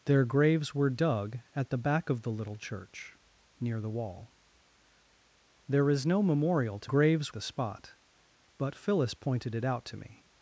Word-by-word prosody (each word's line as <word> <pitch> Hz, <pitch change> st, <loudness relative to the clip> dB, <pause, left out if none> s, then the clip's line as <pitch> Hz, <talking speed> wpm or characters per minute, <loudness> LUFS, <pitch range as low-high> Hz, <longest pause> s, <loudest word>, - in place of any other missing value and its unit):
Their 140 Hz, -3 st, +6 dB
graves 145 Hz, +4 st, +4 dB
were 140 Hz, -1 st, +3 dB
dug 125 Hz, -5 st, 0 dB, 0.2 s
at 135 Hz, -4 st, -2 dB
the 135 Hz, -, -1 dB
back 150 Hz, +6 st, 0 dB
of 125 Hz, -5 st, -1 dB
the 115 Hz, -, -3 dB
little 110 Hz, -1 st, -7 dB
church, -, -, -11 dB, 0.4 s
near 115 Hz, -2 st, -3 dB
the 110 Hz, 0 st, -6 dB
wall. 110 Hz, -1 st, -8 dB, 1.4 s
There 140 Hz, +1 st, +4 dB
is 140 Hz, -1 st, +2 dB
no 190 Hz, +5 st, +4 dB
memorial 150 Hz, -, +2 dB
to -, -, -11 dB
graves 150 Hz, +2 st, +4 dB
the 110 Hz, -, -10 dB
spot, -, -, -6 dB, 0.6 s
but 135 Hz, +1 st, -3 dB
Phyllis 150 Hz, -, 0 dB
pointed 125 Hz, -4 st, -3 dB
it 115 Hz, +2 st, -3 dB
out 125 Hz, -2 st, -1 dB
to -, -, -10 dB
me. -, -, -17 dB
135 Hz, 165 wpm, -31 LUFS, 115-145 Hz, 1.4 s, Their